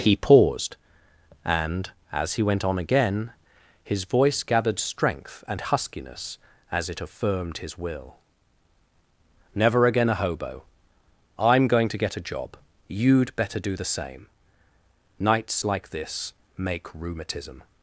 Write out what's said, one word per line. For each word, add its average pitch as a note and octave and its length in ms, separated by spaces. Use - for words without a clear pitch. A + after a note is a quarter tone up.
He G#2 140
paused, F#2+ 600
and, E2 460
as D2 220
he A2+ 100
went G2+ 220
on F#2+ 140
again, G#2+ 540
his F#2+ 220
voice C#3 360
gathered A2+ 380
strength - 680
and G2+ 140
huskiness - 760
as F2 180
it E2+ 120
affirmed F2+ 580
his - 180
will. D2+ 400
"Never A#2 320
again A#2+ 240
a G#2+ 60
hobo. D#2 500
I'm B2+ 300
going A#2 220
to G#2 100
get G2+ 180
a F#2 100
job. C2 300
You'd B2+ 480
better G#2+ 240
do F#2+ 180
the F2+ 100
same. C2+ 420
Nights A2 460
like G2 240
this - 420
make F2+ 400
rheumatism." D#2+ 680